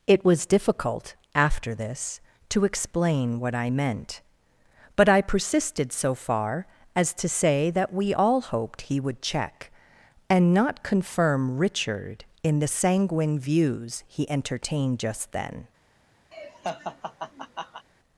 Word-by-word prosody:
It 195 -1 +6
was 175 -5 +5
difficult, 195 +1 0 0.2
after 145 -5 +2
this, 115 +4 -6 0.3
to 210 -2 +3
explain 155 -11 0
what 125 0 -3
I 120 0 -2
meant; 130 -3 -3 0.7
but 205 0 +8
I 195 0 +8
persisted 195 - 0
so 135 -2 0
far 110 +7 -3 0.3
as 180 -3 +3
to 180 - -2
say 155 -1 +3
that 190 +1 0
we 200 +1 0
all 230 +7 +4
hoped 115 - -5
he 140 - -3
would 135 -3 -4
check - - -4 0.6
and 180 -2 +6
not 215 +8 +2
confirm 150 -9 +1
Richard 115 - -2 0.2
in 155 -2 +2
the 150 - +1
sanguine 165 -4 +1
views 130 -5 -1
he 145 -3 -5
entertained 135 -2 -2
just 110 -1 -5
then. - - -8
150 Hz, 120 wpm, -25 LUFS, 125-185 Hz, 0.7 s, but